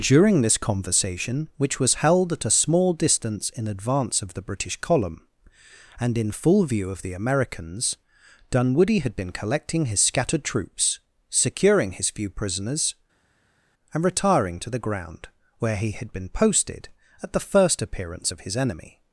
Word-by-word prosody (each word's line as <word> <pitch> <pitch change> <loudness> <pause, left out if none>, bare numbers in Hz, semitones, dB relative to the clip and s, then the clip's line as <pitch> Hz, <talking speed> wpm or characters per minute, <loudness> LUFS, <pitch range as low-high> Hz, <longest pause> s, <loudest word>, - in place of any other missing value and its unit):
During 160 - +6
this 110 -1 +5
conversation, 95 - -1
which 140 -1 -1
was 130 -4 +3
held 175 +3 +4
at 150 - -5
a 110 - +6
small 175 +4 +4
distance 115 - +1
in 110 -2 -8
advance 115 +5 -1
of 95 - -13
the 95 - -10
British 95 -1 -6
column, 100 - -1 0.7
and 120 -1 -2
in 110 -2 -2
full 180 - +3
view 105 - -3
of 95 -2 -9
the 95 - -9
Americans, 110 -2 -2 0.5
Dunwoodie 155 - +3
had 125 -9 -5
been 95 -3 -7
collecting 150 - -3
his 100 -6 0
scattered - - +3
troops, - - 0 0.3
securing 190 - +3
his 95 0 0
few 105 -2 -7
prisoners, 100 - -2 1.0
and 155 +3 -3
retiring 170 - +2
to 120 - -9
the 125 -2 -6
ground 95 -7 -8 0.3
where 110 -2 -2
he 110 +2 -3
had 105 +2 -11
been 95 -1 -11
posted 220 - +1 0.3
at - - -10
the - - -2
first 185 - +4
appearance 90 -4 -5
of 90 -3 -9
his 95 +6 -6
enemy. 130 -2 -5
115 Hz, 160 wpm, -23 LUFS, 95-150 Hz, 1.0 s, During